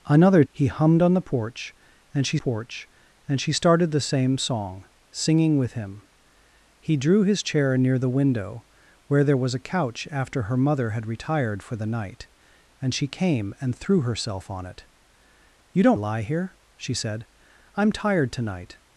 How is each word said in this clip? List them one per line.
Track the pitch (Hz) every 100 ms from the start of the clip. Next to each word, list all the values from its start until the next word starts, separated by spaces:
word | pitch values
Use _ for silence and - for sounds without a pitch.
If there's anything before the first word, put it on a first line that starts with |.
| -
Another | 151 185 185 135
he | - 135
hummed | - 156 165
on | 175
the | 185
porch | - 131 110 - - _ _ _ _
and | 143 127
she |
porch | 156 139 110 117 - - _ _ _ -
and | 139
she | -
started | - 175 170 175
the | 147
same | - 139 131 135
song, | - 117 98 92 - _ _
singing | - - 160 160 147
with | 123
him. | 123 101 101 _ _ _ _ _ _ _ _
He | -
drew | 151 139 208
his | 196 202
chair | - 151 139 127
near | 127 131
the | 127
window | 131 139 113 95 113 _ _ _ _ _
where | 143
there | 143 135
was | 127
a | 127
couch | - 185 131 - -
after | 143 131 139
her | 101 127
mother | 139 143 113
had | 117 110
retired | 113 - 156 117 101
for | -
the | 113
night, | 107 113 98 - - _ _ _ _ _
and | 131
she | - 143
came | - 185 135 98 -
and | 131
threw | 120 - 196
herself | 123 110 120 95 -
on | 95
it. | 92 - - _ _ _ _ _ _ _ _
"You | 175
don't | 240
lie | 208 104 110
here?" | 104 160 185 _ _ _
she | -
said, | 120 113 107 - _ _ _ _ -
"I'm | 214
tired | - 208 190 131
tonight." | - 110 92 90 - _